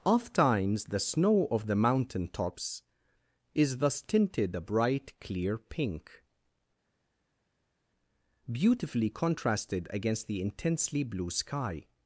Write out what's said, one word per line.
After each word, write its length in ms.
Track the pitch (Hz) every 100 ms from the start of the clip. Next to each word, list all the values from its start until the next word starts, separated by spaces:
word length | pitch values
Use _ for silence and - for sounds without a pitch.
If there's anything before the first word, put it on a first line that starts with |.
Oftimes 800 | 175 240 - - 143 107 98 104
the 140 | - 98
snow 480 | - - 185 214 165
of 160 | 110 107
the 80 |
mountain 520 | 104 117 131 123 95 85
tops 540 | - 90 - - - _ _ _ _ _ _ _
is 240 | - 147 127
thus 240 | 143 -
tinted 540 | - 220 196 - 98
a 60 | 87
bright 520 | 85 107 120 139 - _
clear 380 | - 92 92 110
pink, 640 | _ - 127 82 - - _ _ _ _ _ _ _ _ _ _ _ _ _ _ _ _ _ _ _ _ _ _ -
beautifully 600 | 120 202 247 151 120 110
contrasted 760 | - 165 165 123 104 - 95 85
against 360 | 101 110 110 -
the 140 | 101
intensely 640 | 98 - 165 165 - 143
blue 260 | 127 95 87
sky. 540 | - - 143 120 80 - _